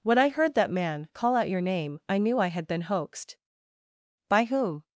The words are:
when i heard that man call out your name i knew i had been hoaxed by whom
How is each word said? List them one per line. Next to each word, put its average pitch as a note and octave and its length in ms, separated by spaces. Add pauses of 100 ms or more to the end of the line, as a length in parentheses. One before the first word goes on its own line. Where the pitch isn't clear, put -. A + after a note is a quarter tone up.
when A#3 140
i C4+ 120
heard D#4 260
that G#3 160
man D#3+ 420
call A#3+ 220
out A3+ 140
your F#3 120
name E3 380 (100)
i G3 80
knew A3+ 220
i F#3+ 80
had E3+ 200
been E3+ 140
hoaxed E3+ 560 (920)
by G#3+ 160
whom A3+ 380 (160)